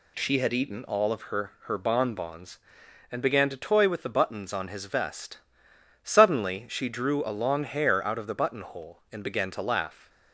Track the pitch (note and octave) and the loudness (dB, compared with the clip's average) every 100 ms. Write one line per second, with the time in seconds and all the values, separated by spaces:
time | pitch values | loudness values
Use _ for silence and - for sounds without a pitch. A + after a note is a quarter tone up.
0 | _ - - C3+ B2+ B2 C3+ G2+ - G2+ | _ -8 0 2 2 0 -2 -6 -4 0
1 | G#2 A2 - G#2 G2+ _ - G2+ G#2+ A#2+ | 0 -2 -4 -4 -4 _ -6 -2 0 2
2 | B2+ G2+ E2 E2 F2+ - _ - - - | 2 -2 -8 -8 -16 -20 _ -20 -20 -20
3 | - B2 B2+ C#3 C#3 C3+ - G#3+ G3+ F3 | -12 -2 2 4 2 -2 2 4 4 2
4 | C3+ A#2+ D#3 G#2+ F#2+ G2 F#2 G2 F#2+ C3 | -2 2 2 0 -6 -6 -4 -8 -4 -4
5 | E2+ - - - _ _ _ - _ _ | -4 -8 -14 -18 _ _ _ -20 _ _
6 | - - G#3+ C#3 G2 F#2+ B2 - B2+ A#2 | 4 8 8 6 0 -4 -8 -6 -4 -2
7 | C3 C#3+ - G#2 A#2+ C#3+ D3 C#3+ C#3+ F#2+ | -2 0 -2 -2 0 0 -2 0 2 2
8 | G2+ A2+ G#2 G#2+ C#3+ A2+ F#2 F2+ D#2+ - | 2 -4 -4 -2 -2 -2 -12 -12 -14 -18
9 | _ A2 G2+ G2+ F#2+ G2 G2+ A2+ D#2 - | _ -8 -4 -2 -2 -2 0 0 -2 -10
10 | - _ _ | -20 _ _